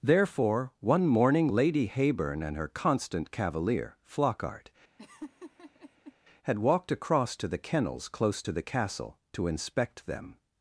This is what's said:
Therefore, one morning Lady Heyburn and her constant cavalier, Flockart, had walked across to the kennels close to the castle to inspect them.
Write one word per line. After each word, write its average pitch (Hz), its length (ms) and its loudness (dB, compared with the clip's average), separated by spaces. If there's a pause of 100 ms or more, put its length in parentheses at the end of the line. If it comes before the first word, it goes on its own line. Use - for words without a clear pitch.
Therefore, 131 760 2
one 160 260 4
morning 135 420 6
Lady 139 400 2
Heyburn 87 560 0
and 76 140 -6
her 78 120 -4
constant - 640 -2
cavalier, 82 720 -2
Flockart, - 680 -4 (1700)
had 110 160 -2
walked 147 320 0
across 139 460 0
to 95 120 -4
the - 100 -2
kennels 120 500 -2
close - 340 0
to - 100 -6
the 82 120 -2
castle 98 580 -4 (140)
to 92 140 -2
inspect - 600 -4
them. 67 320 -10 (220)